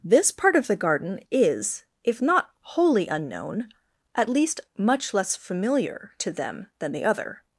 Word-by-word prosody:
This 460 -4 +6
part 390 -1 +4
of 290 -6 +5
the 205 - +1
garden 170 +1 -1
is, 470 -2 +2 0.2
if 235 +2 0
not 355 +5 +4
wholly 300 - +2
unknown, 155 - -5 0.5
at 235 0 +2
least 305 +5 +1 0.2
much 260 +6 +1
less 195 -2 +1
familiar 220 +9 -2
to - - -2
them - - -7
than - - -4
the - - -5
other. - - -1
240 Hz, 160 wpm, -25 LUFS, 195-315 Hz, 0.5 s, This